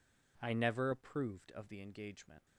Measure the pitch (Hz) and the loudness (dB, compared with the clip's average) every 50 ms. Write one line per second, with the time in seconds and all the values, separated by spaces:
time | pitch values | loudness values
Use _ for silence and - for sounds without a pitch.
0 | _ _ _ _ _ _ _ - 120 120 113 113 117 117 113 123 131 135 131 - | _ _ _ _ _ _ _ -6 0 2 4 6 6 4 4 4 2 2 2 0
1 | - - - 151 135 113 98 90 - - - - 107 101 107 98 98 101 95 104 | -4 -4 0 0 0 0 -2 -6 -12 -12 -12 -12 -10 -10 -10 -10 -10 -10 -8 -8
2 | 104 104 98 - - - 76 78 _ _ _ | -8 -8 -8 -10 -16 -18 -20 -20 _ _ _